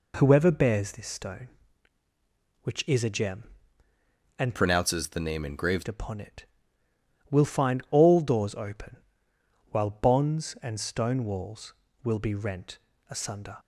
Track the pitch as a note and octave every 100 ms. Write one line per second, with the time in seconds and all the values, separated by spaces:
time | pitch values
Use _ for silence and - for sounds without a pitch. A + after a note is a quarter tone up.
0 | _ - C3+ C#3+ F3 D#3 C3 G#2 G2 -
1 | - - G2 F#2 B2+ _ _ _ _ _
2 | _ _ _ _ _ _ - - - B2+
3 | A2+ G#2 G#2 F#2+ - - _ _ _ _
4 | _ _ _ - B2+ - F2+ F2 F2 E2+
5 | D2 E2+ D#2+ D#2 D2 C#2+ F2 F#2 - G#2
6 | - G#2+ - - - _ _ _ _ _
7 | _ _ _ C#3 D3 - C3 B2+ - D3
8 | E3+ F3 C#3+ A#2 G2+ - G#2 G#2 - -
9 | _ _ _ _ _ _ _ A2 G#2 G#2
10 | B2+ C3 D3 D#3 - - B2 G#2+ - -
11 | A#2 C3 A2 F#2+ F#2 A2 - _ _ _
12 | A#2+ A2 G#2+ G2+ G#2 F#2 - - _ _
13 | _ - - G#2 G2+ G2